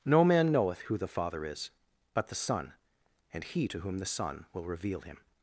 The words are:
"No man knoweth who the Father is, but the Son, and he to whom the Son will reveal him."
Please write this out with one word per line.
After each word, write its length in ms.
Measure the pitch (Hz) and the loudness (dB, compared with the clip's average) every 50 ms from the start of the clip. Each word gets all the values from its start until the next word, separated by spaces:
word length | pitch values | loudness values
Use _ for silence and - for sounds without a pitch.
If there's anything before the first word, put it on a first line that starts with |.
| _ | _
"No 200 | 139 147 160 175 | 6 6 8 8
man 260 | 180 175 165 160 160 | 8 6 6 6 4
knoweth 300 | 151 135 104 90 90 - - | 4 4 4 2 -2 -4 -4
who 140 | - 113 | -4 -4
the 100 | 95 95 | -4 -4
Father 380 | - - - 87 85 82 78 76 | -4 -2 -2 -2 -2 -4 -6 -6
is, 240 | 78 71 - - - _ _ _ _ _ _ _ _ _ | -6 -8 -8 -12 -14 _ _ _ _ _ _ _ _ _
but 140 | - - - | -4 -4 -4
the 60 | - | -8
Son, 380 | - - - 123 90 69 69 - _ _ _ _ _ _ _ _ _ _ _ | -8 -4 -2 -2 -4 -4 -10 -16 _ _ _ _ _ _ _ _ _ _ _
and 120 | - 82 80 | -12 -10 -10
he 240 | - - 180 135 | -6 -2 -2 -2
to 160 | - - 85 | -2 -4 -6
whom 180 | 87 101 92 95 | -6 -6 -6 -4
the 60 | 95 | -6
Son 400 | - - - 101 76 71 73 - _ - | -6 -4 -4 -4 -6 -6 -10 -16 _ -12
will 120 | 92 82 | -10 -6
reveal 360 | 87 87 82 92 101 95 85 | -6 -6 -4 -4 -4 -4 -6
him." 180 | - - 71 - _ _ _ _ | -8 -14 -18 -18 _ _ _ _